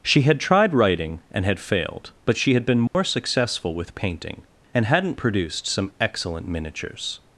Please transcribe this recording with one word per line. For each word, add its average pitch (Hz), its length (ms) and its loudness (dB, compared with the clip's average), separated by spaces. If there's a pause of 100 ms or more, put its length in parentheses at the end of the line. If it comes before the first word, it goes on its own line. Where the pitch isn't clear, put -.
She - 180 4
had 139 180 4
tried 190 340 4
writing 85 480 2 (100)
and 98 140 -2
had 98 140 0
failed, - 540 -4 (120)
but 117 120 2
she - 160 2
had 120 120 2
been 120 140 4
more 120 240 0
successful - 720 -2
with 85 200 -8
painting, - 500 -6 (280)
and 120 120 2
hadn't 170 300 0
produced 98 520 -2
some 98 320 -4
excellent 90 480 -2
miniatures. - 720 -8 (180)